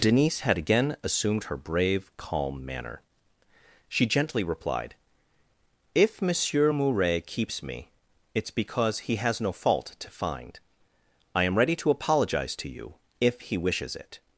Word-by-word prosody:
Denise 130 +8 +5
had 95 - +2
again 120 - +2
assumed 105 0 +1
her - - -6
brave, 90 +7 0
calm 70 -2 -4
manner. 65 -2 -9 0.8
She 125 - +2
gently 135 -1 +1
replied: 85 -2 -4 1.0
"If 215 -1 +4
Monsieur 150 -4 +3
Mouret 125 - +1
keeps 115 +3 -4
me, - - -10 0.4
it's - - -3
because 110 -3 -1
he 115 - -2
has 115 +1 -1
no 100 -4 0
fault 90 - 0
to - - -10
find. - - -7 0.7
I 90 - +4
am 90 +4 +2
ready 145 +8 +5
to 155 -2 +1
apologize 155 +1 +1
to - - -7
you, - - -13 0.3
if 120 0 +3
he 110 - -4
wishes 90 +1 -2
it." - - -15
110 Hz, 145 wpm, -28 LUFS, 85-135 Hz, 1.0 s, Denise